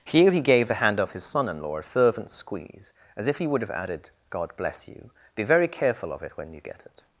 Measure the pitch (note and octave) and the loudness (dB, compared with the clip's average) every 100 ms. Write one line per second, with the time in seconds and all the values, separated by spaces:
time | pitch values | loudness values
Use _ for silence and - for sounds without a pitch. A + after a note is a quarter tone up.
0 | - D#3+ F#3+ F3+ C3+ B2 A#2 A2 A2 G2+ | 4 6 6 6 4 4 4 2 2 2
1 | F#2+ G2 - D3 A#2 D#2 D2+ D#2 - B2+ | -2 -4 -4 -2 -2 -4 -6 -6 -4 4
2 | A#2+ A2 - - - F#2+ - - G2+ _ | 4 2 -10 -14 -10 -10 -10 -18 -20 _
3 | _ - A2+ D3 D#3+ C3+ G2+ D2+ F#2 D#2+ | _ -4 -4 -2 -2 -2 -2 -6 -6 -8
4 | - _ _ F#2 E2 - E2+ - - - | -10 _ _ -6 -6 -4 -6 -6 -18 -18
5 | - _ _ - G#2+ E3 E3+ - C3+ A#2 | -20 _ _ -6 2 2 2 0 -2 -2
6 | E2+ C#2+ D2 - D#2 D#2 - - - _ | -8 -8 -10 -12 -12 -12 -16 -16 -20 _
7 | _ _ | _ _